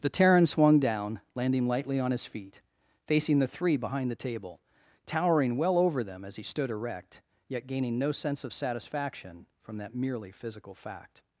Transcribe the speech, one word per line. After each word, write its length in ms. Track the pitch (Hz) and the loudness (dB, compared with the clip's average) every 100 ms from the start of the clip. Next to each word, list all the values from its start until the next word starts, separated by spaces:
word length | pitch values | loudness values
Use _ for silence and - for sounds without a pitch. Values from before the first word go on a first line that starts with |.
The 80 | 147 | -2
Terran 380 | - 185 180 170 | 4 6 8 6
swung 320 | - 151 151 | 6 6 6
down, 420 | 127 107 104 107 _ | 4 -2 -4 -8 _
landing 320 | - 127 131 123 | -4 0 2 2
lightly 320 | 123 135 135 | 0 -2 -2
on 120 | 127 | 0
his 140 | 123 | -2
feet, 360 | - 110 98 - _ _ _ _ - | -6 -10 -12 -20 _ _ _ _ -2
facing 300 | 151 - 143 | 0 4 2
the 100 | 131 | 2
three 300 | - 180 143 | 0 0 0
behind 320 | 117 135 127 | -2 -2 -2
the 60 | |
table, 440 | 117 127 113 95 82 _ _ _ _ | -4 -6 -6 -10 -14 _ _ _ _
towering 520 | - 165 175 160 127 120 | -6 0 4 4 4 2
well 200 | 170 180 | 2 4
over 260 | 180 143 | 4 2
them 220 | 101 92 | -4 -8
as 120 | 98 104 | -10 -10
he 60 | |
stood 280 | 104 - 131 | -6 -4 -4
erect, 500 | 107 117 92 - - _ _ _ | -4 -6 -8 -12 -20 _ _ _
yet 200 | 127 127 | -8 -4
gaining 320 | 131 123 117 | -4 -2 0
no 120 | 143 | -2
sense 320 | 143 151 139 | -2 -4 -4
of 100 | 123 | -8
satisfaction 920 | - 131 120 - 147 143 - 92 85 92 _ | -6 -4 -4 -6 -6 -6 -8 -16 -18 -20 _
from 160 | - 107 | -12 -10
that 160 | 104 | -8
merely 380 | 123 131 123 95 | -6 -4 -6 -10
physical 420 | 98 117 107 101 | -12 -12 -12 -16
fact. 480 | 95 113 95 - _ _ _ | -14 -12 -12 -16 _ _ _